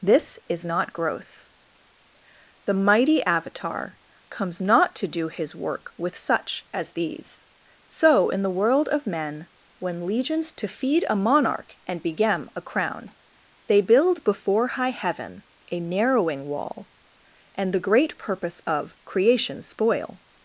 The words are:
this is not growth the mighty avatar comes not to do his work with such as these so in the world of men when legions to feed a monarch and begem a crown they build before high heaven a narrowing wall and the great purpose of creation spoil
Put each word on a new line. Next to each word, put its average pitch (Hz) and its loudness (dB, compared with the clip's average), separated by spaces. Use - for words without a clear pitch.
this 208 4
is 170 -4
not 170 -2
growth - -6
the 202 0
mighty 214 4
avatar - -4
comes 180 -6
not 220 4
to - -4
do 160 -4
his 160 -6
work 147 -6
with 180 -4
such - 0
as 175 -6
these - -4
so 247 4
in 196 0
the 196 0
world 226 2
of 294 -2
men 156 -6
when 175 -4
legions 277 -2
to 208 -6
feed 277 0
a 214 0
monarch 214 0
and 175 -6
begem 170 -2
a 175 -6
crown - -6
they 208 4
build 285 4
before 220 0
high 254 -4
heaven 175 -6
a 175 -4
narrowing 170 0
wall - -8
and 190 -2
the 170 -2
great 226 2
purpose 185 -6
of - -4
creation 208 2
spoil 196 -2